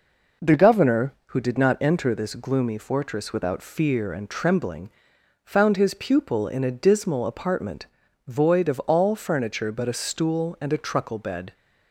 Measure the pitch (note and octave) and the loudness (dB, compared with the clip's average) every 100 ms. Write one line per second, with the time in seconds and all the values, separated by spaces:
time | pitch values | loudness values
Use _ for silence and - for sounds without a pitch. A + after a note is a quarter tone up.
0 | _ _ _ _ D#3+ D#3 G3 A3+ C#3 A2+ | _ _ _ _ 2 8 8 8 4 4
1 | C3+ _ _ C3+ B2 A#2 C3+ - D3 E3+ | 0 _ _ -2 -2 2 2 4 0 2
2 | B2+ G#2+ G#2+ - B2+ C3+ B2 G#2+ - C3+ | 0 -2 -4 -8 -2 0 0 -4 -4 -4
3 | C#3+ G#2 - A2 F2+ F#2 - - D#3 B2 | -2 -8 -6 -4 -4 -4 -8 -2 0 0
4 | G#2 E2+ G#2 - E3 F#3 F#2 D#2+ F#2 _ | -2 -6 -8 -4 0 0 -2 -10 -14 _
5 | _ _ _ _ _ G3+ G#3 F#3+ G3 - | _ _ _ _ _ 2 2 2 0 -2
6 | - C#4 - A2 G#2 C3 B2+ B2 F#3+ G#3 | 0 0 2 -4 -2 -2 -4 2 2 2
7 | - C3+ A2 - F3+ F#3 G2+ C#2+ - _ | 0 -2 -4 -4 -4 -4 -6 -10 -16 _
8 | _ _ - B2 D#3 F3+ E3+ B2+ - E3 | _ _ -8 0 4 4 2 -2 0 2
9 | G3 G#3+ - D3+ A2+ - A2 A#2+ A#2+ A#2+ | 2 -2 -2 -2 -2 -4 -6 -4 -4 -4
10 | - - D#3+ E3 E3 - C#3+ D3+ - C#3 | -8 -2 -2 -2 -4 -6 -4 -4 -2 -4
11 | - A2 G#2 F2 F#2 _ _ _ _ | -4 -8 -6 -8 -10 _ _ _ _